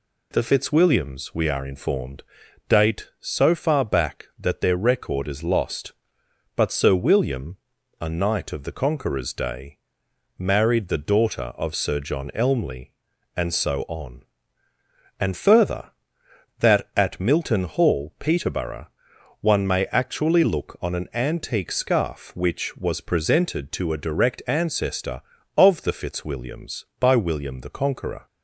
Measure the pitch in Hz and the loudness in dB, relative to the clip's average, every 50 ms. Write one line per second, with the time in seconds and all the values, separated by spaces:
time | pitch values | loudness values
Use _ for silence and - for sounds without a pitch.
0 | _ _ _ _ _ _ - 120 117 - 139 139 - - 147 156 180 175 139 87 | _ _ _ _ _ _ -2 -2 2 2 2 2 2 2 2 4 4 4 4 2
1 | 71 69 67 65 - - - 80 82 76 71 67 67 67 69 - - 73 69 65 | 0 -2 -8 -10 -12 -8 -4 -2 0 0 0 -2 -4 -6 -8 -4 -2 -2 -2 -2
2 | 64 65 67 - - _ _ - - - _ _ _ _ 117 104 107 113 110 - | -4 -8 -12 -14 -18 _ _ -20 -20 -20 _ _ _ _ 4 4 4 4 0 -4
3 | - - _ _ - - - - 135 156 175 - - 160 151 143 127 104 - 87 | -12 -18 _ _ -8 -6 0 2 2 2 2 2 0 0 0 0 0 2 2 2
4 | 80 73 - _ - _ _ - - 90 87 _ - 92 90 90 101 120 131 - | 2 0 -6 _ -20 _ _ -4 -2 -2 -2 _ 0 0 0 2 2 0 0 0
5 | - - 71 69 65 71 69 69 82 85 92 85 65 - - - - - _ _ | -2 -4 -4 -4 -2 -4 -6 -6 -2 0 0 0 0 -2 -6 -10 -10 -14 _ _
6 | _ _ _ _ _ _ _ _ _ _ _ - 113 - - - - 107 95 90 | _ _ _ _ _ _ _ _ _ _ _ 0 0 2 2 4 4 4 4 4
7 | 98 143 190 208 151 85 67 65 67 80 95 _ _ _ _ _ _ _ _ _ | 4 2 2 2 2 0 -4 -6 -6 -10 -12 _ _ _ _ _ _ _ _ _
8 | 85 82 82 85 95 104 110 95 - - - 73 69 73 - - 127 147 160 139 | -6 -4 -2 0 0 0 0 -2 -4 -6 -8 -8 -8 -10 -6 -2 -2 -2 -2 -2
9 | - 82 69 67 62 - - - 67 62 62 62 67 67 - _ _ _ _ _ | -4 -4 -2 -2 -4 -6 -4 -4 -4 -4 -4 -8 -12 -14 -18 _ _ _ _ _
10 | _ _ _ _ _ _ _ - 90 95 98 104 110 117 120 117 101 85 87 76 | _ _ _ _ _ _ _ -6 -2 2 2 4 4 4 2 0 0 0 -4 -4
11 | 76 - 101 107 117 107 - - 62 60 - - 82 80 - - - - 73 73 | 0 2 2 2 2 2 -2 -4 -8 -8 -4 -4 -4 -4 -2 -2 -2 -2 -2 -2
12 | 69 - 76 67 67 - - - 120 135 135 123 92 71 64 64 65 _ _ _ | -2 -4 -4 -4 -4 -6 -4 0 0 2 2 0 -2 -4 -8 -10 -12 _ _ _
13 | _ _ _ _ _ _ _ 87 87 85 80 - - 76 71 69 - - 82 80 | _ _ _ _ _ _ _ -4 -2 -2 0 0 0 0 -2 -2 -4 -4 -6 -8
14 | 76 64 62 67 _ _ _ _ _ _ _ _ _ _ _ _ _ _ _ _ | -8 -10 -12 -16 _ _ _ _ _ _ _ _ _ _ _ _ _ _ _ _
15 | _ _ _ _ - 95 92 - - 196 214 240 208 107 60 55 - - _ _ | _ _ _ _ -2 -2 -2 2 6 6 6 6 6 2 -2 -8 -8 -16 _ _
16 | _ _ _ _ _ _ - _ _ _ _ _ - 113 104 98 - _ _ 104 | _ _ _ _ _ _ -20 _ _ _ _ _ 4 4 4 4 2 _ _ 0
17 | 98 95 - - 92 110 143 170 165 - 113 95 92 85 - - 170 151 80 69 | 0 0 0 -2 2 2 2 2 2 0 0 0 0 -2 0 2 2 2 2 0
18 | 73 76 _ _ - 151 170 175 - 92 69 71 62 58 55 57 - _ _ _ | -4 -8 _ _ -2 0 0 0 0 -2 -4 -2 -4 -4 -8 -10 -12 _ _ _
19 | _ _ _ _ - - _ _ - 107 107 101 98 95 92 92 95 - - 117 | _ _ _ _ -20 -20 _ _ 2 4 4 4 4 2 2 2 2 2 0 -2
20 | 131 _ - - 151 160 170 170 156 117 85 73 - - - - - 87 90 87 | 0 _ -4 0 0 2 4 4 4 4 2 -2 -4 -6 -10 -6 -4 -2 -2 -2
21 | 90 - - 120 123 147 165 165 - - 127 104 90 - - - - - 180 156 | -4 -4 -4 -2 -2 -2 -2 -4 -4 -2 -4 -4 -2 -2 -4 -4 0 0 0 0
22 | 95 - 65 - - - - 90 87 87 82 - - - - - 92 87 82 - | 0 -2 -6 -14 -18 -14 -4 0 0 0 0 0 -8 -10 -8 -2 -2 -2 -2 -2
23 | _ - 90 82 78 - 127 170 180 - - 76 69 - - - 92 80 78 73 | _ -2 -2 0 2 2 2 2 2 0 -4 -8 -8 -8 -6 -4 -2 -2 -2 -4
24 | - 82 76 85 113 127 - - - - 131 160 175 165 - - - 71 - - | -4 -4 0 2 0 0 0 -4 -6 -4 -2 -2 -2 -2 -2 -2 -2 -4 -4 -6
25 | - 71 62 64 _ _ _ _ _ _ _ - 175 196 180 - - 90 - - | -6 -6 -8 -8 _ _ _ _ _ _ _ 6 6 6 6 4 -4 -4 -4 -4
26 | - 69 - - - 78 71 64 62 60 57 57 53 - - - - _ _ _ | -8 -8 -8 -6 -6 -6 -6 -6 -6 -10 -10 -12 -12 -12 -12 -12 -12 _ _ _
27 | - 127 131 120 95 85 80 73 71 67 65 65 65 - - - 135 143 135 - | 2 4 4 4 2 0 -2 -2 -2 -6 -6 -8 -10 -12 -6 -2 -2 -2 -2 -4
28 | - 65 52 - - _ _ _ | -6 -8 -8 -8 -14 _ _ _